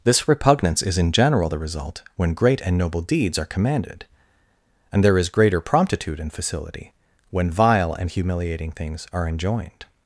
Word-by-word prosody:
This 120 +1 +4
repugnance 135 - +4
is 95 -2 -2
in 85 -2 +2
general 115 - +4
the 75 -1 -5
result, 80 +2 -9
when 85 -3 -1
great 125 +10 +2
and 90 -1 -1
noble 85 -1 -2
deeds 85 - 0
are - - -3
commanded; - - -3 0.9
and 100 - +3
there 100 -2 +6
is 90 -1 +1
greater 105 -3 +3
promptitude 80 - 0
and 80 -1 -9
facility, - - -7 0.4
when 90 -2 -2
vile 100 -3 +3
and 90 +1 -5
humiliating 85 -2 -4
things 80 0 -10
are 90 -1 -3
enjoined. 90 +5 -5
90 Hz, 165 wpm, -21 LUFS, 80-100 Hz, 0.9 s, there